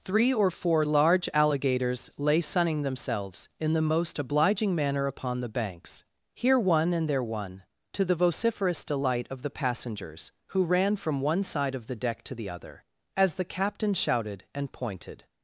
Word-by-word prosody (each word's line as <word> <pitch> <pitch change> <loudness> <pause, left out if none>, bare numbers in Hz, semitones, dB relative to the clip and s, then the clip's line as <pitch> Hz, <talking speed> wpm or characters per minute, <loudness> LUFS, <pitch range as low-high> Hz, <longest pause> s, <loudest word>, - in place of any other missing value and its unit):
Three 225 +7 +3
or 210 -6 +4
four 165 -3 +1
large 155 +4 +4
alligators 135 -5 +1
lay 150 +3 +3
sunning 165 -2 0
themselves 115 -8 -4
in 155 0 +1
the 160 -1 +2
most 160 +2 0
obliging 155 - +2
manner 140 -4 0
upon 125 -2 -3
the 120 - -4
banks, 105 -7 -6 0.3
here 260 +1 +4
one 175 -5 +3
and 165 -2 0
there 135 -4 +1
one, 100 -5 -6 0.3
to 195 - +1
the 180 -1 +2
vociferous 180 +1 +1
delight 130 -4 -1
of 135 -1 -8
the 145 - -3
passengers, 110 - -5 0.2
who 190 -1 +1
ran 185 +4 +3
from 155 -8 -2
one 160 +7 +1
side 140 -7 -2
of 125 -4 -7
the 125 - -5
deck 115 0 -3
to 130 - -7
the 110 -4 -6
other, 90 -2 -11 0.3
as 190 -4 +3
the 185 - -2
captain 200 +3 -1
shouted 105 - -1
and 140 -1 -4
pointed. 105 -8 -8
150 Hz, 175 wpm, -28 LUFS, 125-175 Hz, 0.3 s, or